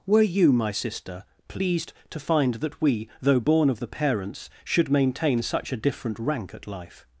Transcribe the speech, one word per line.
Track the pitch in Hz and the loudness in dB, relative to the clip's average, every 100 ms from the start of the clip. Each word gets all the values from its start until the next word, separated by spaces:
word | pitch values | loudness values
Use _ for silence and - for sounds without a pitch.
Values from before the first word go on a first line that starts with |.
Were | - 214 | 2 2
you, | 214 175 165 | 4 4 6
my | 123 110 | 6 2
sister, | 101 113 - - 90 - _ - | -2 -6 -8 -10 -12 -14 _ -14
pleased | - 185 175 - _ _ | -4 -2 -2 -4 _ _
to | 156 | -10
find | - 160 131 | 0 2 2
that | 113 147 - | 0 -6 0
we, | 156 113 110 - | 0 0 -6 -2
though | 131 131 | 2 4
born | 113 160 151 | 4 4 2
of | 117 | 0
the | 120 | -6
parents, | - 147 113 95 - - - | -4 -2 -2 -4 -10 -16 -18
should | - - 135 | -4 0 2
maintain | 143 135 127 156 120 | 2 2 0 0 0
such | - - - | -2 -6 -4
a | 117 | -2
different | 139 - 117 107 | -2 -2 -6 -4
rank | 120 139 92 | -4 -4 -8
at | - - | -12 -12
life | 98 87 - _ _ | -12 -12 -20 _ _